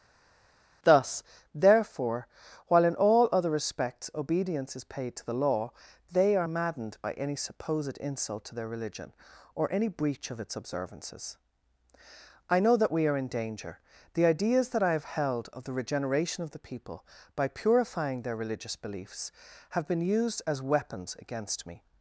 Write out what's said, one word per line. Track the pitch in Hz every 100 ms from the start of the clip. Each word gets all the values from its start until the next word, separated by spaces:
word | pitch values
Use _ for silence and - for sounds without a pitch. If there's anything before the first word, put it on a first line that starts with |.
| _ _ _ _ _ _ _ _
Thus, | 175 147 - - _ - _
therefore, | 151 190 220 208 - 120 120 - _ - - _
while | 170
in | 170 170
all | 202 226 240
other | 190 170
respects | 151 - - 123 - - 151
obedience | 143 170 185 156 131 131
is |
paid | - - 127 -
to | -
the |
law, | 120 143 113 120 _ - _ _
they | 175 202 196
are |
maddened | 170 165 170 156 110 -
by | 107
any | - 143
supposed | 143 - - - 156 139 -
insult | 143 139 - 107
to | -
their | 117 113
religion, | 113 110 - - _ - - -
or | - 160
any | 196 226
breach | - 147 135 -
of | 113
its | 107
observances. | - - 87 92 92 - - - - _ _ _ _ _ _ - - - - -
I | 180
know | 214 240
that | 220
we | 165 156
are | 143
in | 131
danger. | 120 113 107 - - _ - _
The | -
ideas | 170 160 214 254 247
that | 226
I | 185
have | 160
held | - - 143 120 -
of | 131
the | 131
regeneration | 127 120 147 139 139 170 -
of | 160
the | -
people | - 120 - 85 _ - -
by | - 139
purifying | - 214 240 226 - 147 127
their | 120 113
religious | 110 110 113
beliefs | - 107 98 95 - - _ - - _
have | 175 156
been | 170
used | 175 214 233 -
as | - 139
weapons | 135 147 - 101 90 -
against | - 117 101 -
me. | 85 87 _ _